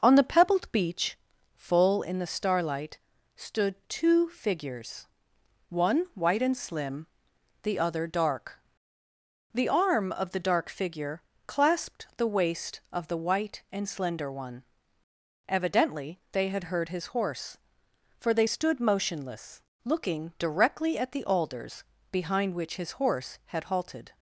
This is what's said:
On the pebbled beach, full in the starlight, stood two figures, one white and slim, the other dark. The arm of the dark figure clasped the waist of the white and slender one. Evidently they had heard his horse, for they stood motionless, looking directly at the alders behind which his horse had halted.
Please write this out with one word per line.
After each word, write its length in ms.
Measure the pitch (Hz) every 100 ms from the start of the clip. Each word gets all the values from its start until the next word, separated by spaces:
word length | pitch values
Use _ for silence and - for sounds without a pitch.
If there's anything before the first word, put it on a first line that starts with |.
On 120 | 240
the 80 | 269
pebbled 480 | 269 330 359 392 -
beach, 440 | 220 170 - - - _ _ _
full 480 | _ - 175 185 202
in 160 | - 185
the 80 |
starlight, 720 | 175 - 196 185 165 143 151 - _ _ _
stood 400 | - - - 202 190 _
two 420 | - 330 339 339
figures, 760 | - 214 175 143 123 113 - - _ _ _ _ _ _
one 380 | 170 180 277 359
white 260 | - 165 208
and 160 | 254 254
slim, 480 | - 160 139 139 160 _ _ _ _ _
the 160 | 208 208
other 300 | 170 160 165
dark. 520 | 170 160 131 - - _ _ _ _ _ _ _ _ _
The 160 | 226 254
arm 420 | 311 392 262 190
of 200 | - 185
the 80 | 190
dark 300 | 185 175 -
figure 520 | - 185 160 147 160 _ _
clasped 640 | - - 294 330 - _ - -
the 80 |
waist 560 | 233 202 170 170 - - _
of 180 | 175 160
the 80 | 170
white 440 | 165 196 214 - _
and 160 | 196 202
slender 440 | - 180 170 139
one. 320 | 135 127 123 _ _ _ _ _ _ _ _ -
Evidently 720 | 190 180 208 302 156 139 175 _
they 160 | 196 190
had 180 | 196
heard 240 | 170 175 165
his 180 | 175 -
horse, 500 | 240 185 127 - - _ _ _ _ _ _
for 140 | 233
they 140 | 220 226
stood 340 | - 311 262
motionless, 800 | 233 196 - 160 131 107 - - _ _
looking 480 | 233 320 - 156 165 _
directly 600 | 165 156 220 - 320 302
at 140 | 254
the 140 | 285 -
alders 580 | 185 156 123 117 - - _ _
behind 440 | 185 160 190 196
which 220 | 175 165 -
his 160 | 175
horse 460 | - 262 131 - - _
had 180 | 170
halted. 480 | - 185 175 123 117 _ _